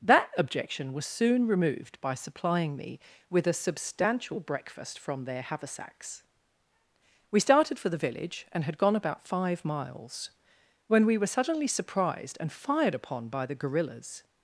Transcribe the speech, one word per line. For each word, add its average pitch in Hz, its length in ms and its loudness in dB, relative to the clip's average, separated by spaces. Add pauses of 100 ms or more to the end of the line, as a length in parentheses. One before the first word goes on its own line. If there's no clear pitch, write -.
That 240 360 6
objection 135 560 -2
was 147 120 -4
soon 240 400 2
removed, 180 560 0
by 131 140 -2
supplying 170 600 -2
me - 240 -10 (300)
with 175 160 2
a 170 80 2
substantial 214 840 -2
breakfast - 580 -8
from 131 280 -6
their 127 180 -6
haversacks. - 800 -10 (1040)
We 208 100 4
started 285 400 6
for 190 120 -2
the 165 80 -2
village, - 540 -4
and 165 120 -2
had 156 140 -4
gone 202 180 6
about 170 320 -4
five 180 360 -2
miles 135 680 -6 (560)
when 220 180 6
we 226 120 4
were 202 80 2
suddenly 294 420 0
surprised - 720 -2
and 160 120 -2
fired 277 420 2
upon 120 340 -6
by 131 180 -2
the 139 80 -6
guerrillas. 135 680 -4 (200)